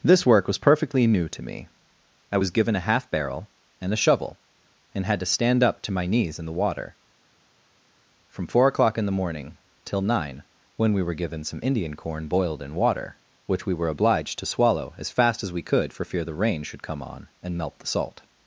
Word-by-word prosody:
This 180 +1 +7
work 110 -6 +6
was 100 - 0
perfectly 145 -4 +4
new 95 -8 +3
to 60 - -10
me. - - -10 0.6
I 100 - +2
was 95 -3 +1
given 110 -1 +2
a 90 - -4
half 125 +4 +1
barrel 70 -3 -3 0.3
and 95 +3 -3
a 110 - +1
shovel, - - +3 0.6
and 95 -1 -2
had 105 0 +1
to 95 - -5
stand 120 +8 +3
up 125 - +3
to 100 - -4
my 90 -2 -1
knees 90 -6 0
in 80 - -8
the 80 - -5
water, - - -2 1.3
from - - -8
four 125 +2 +5
o'clock 115 -4 +3
in 110 - 0
the 95 -1 -1
morning 80 -7 -5 0.3
till 100 -1 -3
nine, 75 - -1 0.3
when 110 -1 +2
we 95 -2 +1
were 85 0 -3
given 80 -2 -6
some - - -6
Indian 110 - -1
corn 80 +1 -7
boiled 85 -4 0
in 70 +2 -11
water, - - 0 0.3
which - - -2
we 95 - 0
were 85 0 -1
obliged 75 -2 +1
to - - -8
swallow - - +1
as - - -6
fast 120 -2 +3
as 95 - -5
we 85 -1 -4
could - - 0
for - - -5
fear 85 -2 -4
the 80 -1 -7
rain 95 -5 0
should - - -10
come 75 -4 -7
on - - -13 0.2
and 90 -1 -5
melt 85 -1 -6
the - - -22
salt. - - -3
95 Hz, 220 wpm, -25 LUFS, 80-110 Hz, 1.3 s, This